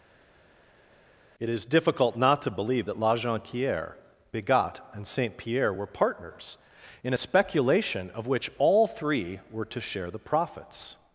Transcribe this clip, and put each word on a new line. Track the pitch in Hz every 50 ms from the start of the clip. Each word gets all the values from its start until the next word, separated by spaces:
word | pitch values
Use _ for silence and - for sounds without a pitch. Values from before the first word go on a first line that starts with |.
| _ _ _ _ _ _ _ _ _ _ _ _ _ _ _ _ _ _ _ _ _ _ _ _ _ _ _ _
It | 117 113
is | 117 110 -
difficult | 123 139 165 160 175 - - 131 120 -
not | 117 131 135 147 143 -
to | -
believe | 95 92 101 113 131 123 95
that | 101 101 107
La | 110 110 117
Jonquière, | 117 113 120 113 107 - - - 120 131 135 98 82 80 80 - - - _ _ _ _ _
Bigot, | - 113 104 131 131 123 92 85 - - - -
and | - 107 104
Saint | - - - 127 110 87
Pierre | - - 117 117 131 131 107
were | 95 95 101
partners | - - - - 240 - - - 82 - - - - - _ _ _ - - - - - - -
in | 127
a | 127
speculation | - - - - 190 202 - - 156 127 123 156 214 214 - - 101 92 92
of | - 113 107
which | 123 135 120 - - - -
all | 135 160 190 214 220
three | - - - 156 147 151 123 90 85 95 92 - -
were | 110 110 107
to | - - 120
share | - - - 98 90 87
the | 92 107
profits. | _ - 151 156 170 - - 85 - - - - - - - _ _ _